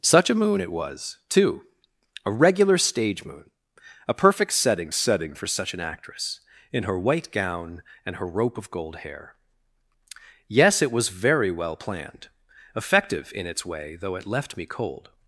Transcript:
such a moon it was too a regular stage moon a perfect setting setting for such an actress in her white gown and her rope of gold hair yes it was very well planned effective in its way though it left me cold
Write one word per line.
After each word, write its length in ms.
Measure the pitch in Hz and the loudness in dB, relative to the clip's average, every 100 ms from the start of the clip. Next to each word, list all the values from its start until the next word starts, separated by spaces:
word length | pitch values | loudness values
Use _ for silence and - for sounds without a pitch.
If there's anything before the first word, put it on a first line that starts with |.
such 300 | - 160 185 | 8 6 6
a 40 | |
moon 260 | 226 107 101 | 2 2 0
it 100 | 87 | -2
was 480 | 85 73 67 - - _ | -4 -6 -8 -14 -16 _
too 340 | 190 185 - - _ _ _ _ - | 4 4 0 -12 _ _ _ _ -8
a 60 | 98 | -6
regular 480 | 110 170 190 196 180 | 4 4 6 4 4
stage 440 | - - 110 92 | 2 0 -2 -2
moon 280 | - 71 - _ _ _ - - - | -8 -16 -20 _ _ _ -20 -10 -4
a 80 | |
perfect 380 | - 190 - 202 | 6 6 6 0
setting 380 | - 131 92 82 | 2 2 0 -2
setting 400 | - - 98 80 | -2 2 0 0
for 140 | 71 - | -8 -6
such 260 | - 92 | -4 -4
an 60 | 87 | -6
actress 640 | 82 80 - - - - _ - _ | -8 -8 -16 -10 -10 -10 _ -20 _
in 140 | 131 | -4
her 140 | 98 92 | -2 0
white 340 | 104 160 - | 0 0 -2
gown 500 | 107 95 87 85 85 - - - | -4 -2 -4 -8 -14 -18 -14 -12
and 120 | 92 | -8
her 100 | 90 | -4
rope 300 | 90 120 110 | 0 -2 -2
of 120 | - | -10
gold 280 | 90 80 80 | -8 -8 -12
hair 380 | 76 71 - _ _ _ _ _ _ _ _ - - _ _ | -14 -14 -18 _ _ _ _ _ _ _ _ -20 -20 _ _
yes 340 | 110 185 - | 6 6 6
it 100 | 139 | 0
was 160 | 117 113 | 0 -2
very 420 | 92 117 151 101 | 0 0 2 0
well 280 | 85 85 80 | -2 -6 -6
planned 500 | - 92 - - - _ _ - - 113 | -8 -8 -10 -16 -20 _ _ -20 -10 -10
effective 560 | - 196 202 80 - 101 | 2 2 2 -6 -6 -10
in 100 | 87 | -8
its 180 | 82 | -8
way 320 | 90 80 76 82 | -8 -8 -10 -8
though 200 | 98 92 | -6 -6
it 100 | - | -4
left 320 | 123 - - | -4 -4 -10
me 80 | 80 | -10
cold 440 | - 104 67 - _ | -6 -6 -6 -16 _